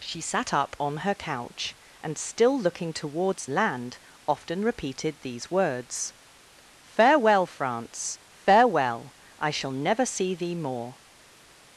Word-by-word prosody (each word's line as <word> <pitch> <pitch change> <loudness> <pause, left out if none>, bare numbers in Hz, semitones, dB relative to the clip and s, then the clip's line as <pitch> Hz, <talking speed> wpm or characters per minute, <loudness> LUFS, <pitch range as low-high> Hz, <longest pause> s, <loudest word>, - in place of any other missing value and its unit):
She 170 - -6
sat 190 +9 -2
up 145 -3 +1
on 145 +4 -3
her 200 - +2
couch, 145 -10 -6 0.2
and 155 -1 -7
still 250 +5 +3
looking 175 -5 -2
towards 170 +4 -3
land, 125 - -1 0.3
often 170 +6 -2
repeated 155 - -3
these 125 +3 -10
words: 155 -10 -1 0.7
"Farewell, 220 - +6
France, 120 -6 -5
farewell, 145 - +4 0.2
I 155 - 0
shall 140 -2 -3
never 200 - +1
see 185 -5 -1
thee 175 -1 -5
more." 130 -5 -6
160 Hz, 120 wpm, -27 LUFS, 135-195 Hz, 0.7 s, Farewell